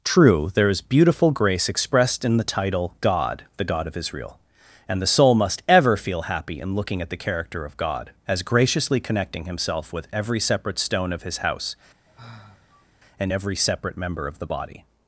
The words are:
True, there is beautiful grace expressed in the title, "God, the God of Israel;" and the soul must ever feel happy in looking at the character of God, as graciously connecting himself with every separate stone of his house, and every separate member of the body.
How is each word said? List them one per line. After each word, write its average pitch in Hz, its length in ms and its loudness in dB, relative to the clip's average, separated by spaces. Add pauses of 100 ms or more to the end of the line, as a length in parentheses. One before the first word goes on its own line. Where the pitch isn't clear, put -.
True, 95 520 6
there 104 140 4
is 95 120 0
beautiful 160 500 4
grace 98 380 0
expressed - 560 0
in 117 120 4
the 113 60 2
title, 95 580 -2
"God, 82 440 0 (120)
the 98 80 -4
God 82 220 -2
of 76 100 -10
Israel;" 71 420 -10 (480)
and 95 140 -2
the 92 60 -2
soul 135 260 6
must 107 340 2
ever 139 300 6
feel 87 260 -6
happy 80 380 -8
in 95 140 -4
looking 101 260 -2
at 85 80 -6
the 90 80 -6
character 85 480 -6
of 73 140 -14
God, 73 320 -4 (160)
as 92 160 -2
graciously 123 580 0
connecting 90 440 -4
himself 85 460 -6
with 82 220 -8
every 107 260 -2
separate 101 400 -2
stone 92 320 -2
of 87 120 -6
his 87 160 -8
house, - 360 -6 (1400)
and 95 120 -2
every 98 260 -4
separate 87 420 -4
member 85 280 -6
of 71 120 -8
the 85 80 -8
body. 76 400 -8 (220)